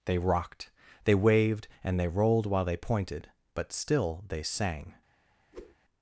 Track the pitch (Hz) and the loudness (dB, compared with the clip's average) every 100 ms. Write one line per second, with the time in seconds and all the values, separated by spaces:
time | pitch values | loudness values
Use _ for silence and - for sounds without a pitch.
0 | - 90 90 87 90 - - _ - - | -2 0 2 0 -2 -14 -20 _ -20 -4
1 | - 101 110 110 110 107 - - 95 90 | 2 4 6 6 4 0 -8 -8 -2 0
2 | 87 90 110 113 107 95 90 87 - 110 | 0 2 2 2 2 0 0 -4 -2 -2
3 | 92 82 - _ _ - 85 - - 147 | -2 -8 -12 _ _ -8 -8 -8 0 0
4 | 90 82 101 80 78 - 101 76 82 - | 0 -4 -8 -8 -6 -4 -4 -4 -10 -18
5 | _ _ _ _ _ 120 - _ _ _ | _ _ _ _ _ -20 -20 _ _ _